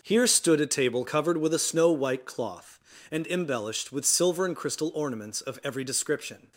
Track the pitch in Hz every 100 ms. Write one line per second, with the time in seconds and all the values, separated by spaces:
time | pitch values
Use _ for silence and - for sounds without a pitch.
0 | - 220 247 - 170 151 147 - 127 127
1 | 123 151 151 170 156 160 - 160 170 151
2 | 135 131 - - 110 87 - - _ -
3 | - 156 160 180 160 123 107 110 - 135
4 | - - 175 170 185 160 143 - 156 156
5 | 147 113 107 - - 123 143 123 131 123
6 | - 143 - 110 -